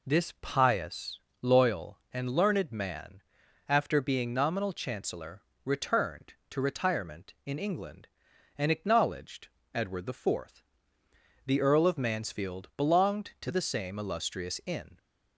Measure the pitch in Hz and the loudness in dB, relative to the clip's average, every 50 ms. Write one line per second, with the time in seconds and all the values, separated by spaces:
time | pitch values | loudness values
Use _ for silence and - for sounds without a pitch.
0 | _ 131 143 170 170 - - _ - - - 135 131 127 113 92 78 - - - | _ 2 0 0 0 -2 -12 _ -12 -2 4 4 6 6 4 2 -2 -6 -10 -12
1 | - - - - _ _ _ _ - 123 123 127 131 120 101 85 87 95 95 _ | -12 -14 -14 -16 _ _ _ _ 2 6 6 8 8 6 2 -2 -6 -10 -14 _
2 | _ _ - 127 127 127 123 156 190 208 202 202 185 135 110 107 101 95 80 76 | _ _ -8 -6 -4 -2 0 2 2 4 2 0 -2 -2 -4 -4 -4 -4 -4 -8
3 | 78 82 87 104 _ _ _ _ _ _ _ _ _ - 143 143 - - 156 147 | -10 -12 -18 -20 _ _ _ _ _ _ _ _ _ 2 2 2 2 4 0 2
4 | 127 139 135 127 120 120 120 127 139 156 175 196 202 202 170 - - 139 113 101 | 2 2 0 0 0 0 0 0 0 0 0 -2 -2 -4 -4 -6 -6 -6 -6 -6
5 | 92 - - 82 80 80 90 101 _ _ _ _ _ 131 139 139 - - - 226 | -6 -8 -8 -8 -8 -10 -12 -14 _ _ _ _ _ -4 -2 -2 0 0 0 0
6 | 139 87 73 - - - - _ _ _ - 139 131 139 - - - 185 170 117 | 0 -2 -6 -12 -20 -20 -20 _ _ _ -4 -2 -2 -2 -2 -2 -2 0 0 -2
7 | 92 85 76 82 - - - _ _ 143 139 - 196 208 180 113 92 76 78 90 | -4 -6 -10 -14 -16 -20 -20 _ _ -8 -6 -4 -4 -4 -4 -6 -6 -10 -12 -16
8 | - _ _ _ _ _ _ _ _ _ _ - 147 151 160 - _ 190 226 233 | -20 _ _ _ _ _ _ _ _ _ _ -2 0 0 0 0 _ 4 4 4
9 | 180 107 80 67 73 - - - - - _ _ _ _ - 117 110 95 92 90 | 4 4 0 -6 -10 -14 -16 -18 -18 -20 _ _ _ _ -4 -2 -2 -2 -4 -6
10 | 92 117 123 - - 190 117 78 58 - _ - _ _ _ _ _ _ _ _ | -4 -6 -8 -2 0 0 0 0 -4 -10 _ -20 _ _ _ _ _ _ _ _
11 | _ _ _ _ _ _ _ _ _ 131 135 135 135 139 147 156 165 180 165 143 | _ _ _ _ _ _ _ _ _ 0 0 2 4 4 4 6 4 4 2 2
12 | 127 117 110 110 110 - - - 98 92 90 95 92 - _ - 147 147 165 180 | -2 -2 -2 -2 -6 -6 -4 -4 -4 -4 -4 -8 -10 -12 _ 0 2 4 6 6
13 | 190 202 202 208 202 - - _ - - 175 185 - - - 113 95 92 98 104 | 6 4 2 -2 -8 -10 -14 _ -8 -4 -2 -2 -2 -2 -4 -4 -4 -4 -6 -6
14 | 107 98 85 85 - - - 95 87 90 - - _ 185 170 117 80 - 92 _ | -4 -4 -4 -4 -4 -6 -6 -6 -6 -6 -6 -8 _ -6 -8 -8 -8 -12 -20 _
15 | _ _ _ _ _ _ _ | _ _ _ _ _ _ _